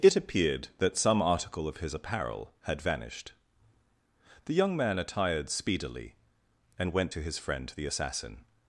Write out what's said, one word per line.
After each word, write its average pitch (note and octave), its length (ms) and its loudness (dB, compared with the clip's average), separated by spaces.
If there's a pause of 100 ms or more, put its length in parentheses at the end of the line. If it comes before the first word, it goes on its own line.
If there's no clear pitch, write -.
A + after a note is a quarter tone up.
It F#3+ 140 10
appeared D#2 540 2 (100)
that F#2 180 2
some G#2+ 240 4
article E2+ 460 0
of D#2 100 -6
his D2+ 160 -6
apparel A#1+ 600 -6 (100)
had D2+ 180 -4
vanished. C#2+ 520 -6 (1120)
The D3 80 -4
young F#3 220 4
man A2+ 220 2
attired E2+ 520 0
speedily, B1+ 680 -4 (640)
and F2+ 120 0
went F2+ 200 0
to D#2+ 120 -6
his D#2+ 160 -6
friend C2 360 -6
the D2 120 -6
assassin. C2 600 -6 (240)